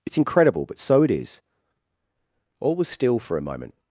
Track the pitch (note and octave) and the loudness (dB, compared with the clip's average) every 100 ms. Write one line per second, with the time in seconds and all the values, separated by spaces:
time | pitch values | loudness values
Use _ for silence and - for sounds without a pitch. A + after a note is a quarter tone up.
0 | - - D3 F3+ D#3 D#2+ C#2 - - C3+ | -4 -2 2 4 4 2 -8 -8 2 2
1 | D#3 D2+ B1 - _ _ _ _ _ _ | 4 0 -6 -16 _ _ _ _ _ _
2 | _ _ _ _ _ _ C#3 E3+ E3+ - | _ _ _ _ _ _ -2 -2 -2 0
3 | B2 A#2+ - D#2+ C#2+ C2 B1 _ _ | 0 0 -2 -6 -4 -10 -12 _ _